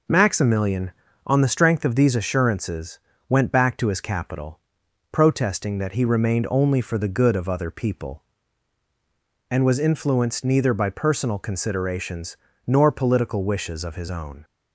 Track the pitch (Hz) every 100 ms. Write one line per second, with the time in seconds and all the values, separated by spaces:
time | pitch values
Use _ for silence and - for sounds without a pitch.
0 | - 165 202 - 131 110 104 95 90 _
1 | _ _ - 139 135 - 165 160 135 120
2 | 143 120 - 135 123 98 - 82 82 -
3 | _ _ _ 131 120 127 127 - 113 95
4 | - 92 - - 76 - _ _ _ _
5 | _ - 156 - 110 - 104 101 95 120
6 | 120 117 113 117 117 135 143 135 - 110
7 | 101 95 123 98 90 90 85 - 110 92
8 | 71 69 _ _ _ _ _ _ _ _
9 | _ _ _ _ _ 127 131 127 156 156
10 | 147 127 120 - 127 135 131 104 98 -
11 | 151 151 127 101 - 95 113 95 92 92
12 | - 87 82 - _ _ - 135 151 -
13 | 127 123 117 101 95 101 - 80 85 85
14 | 87 87 76 69 78 _ _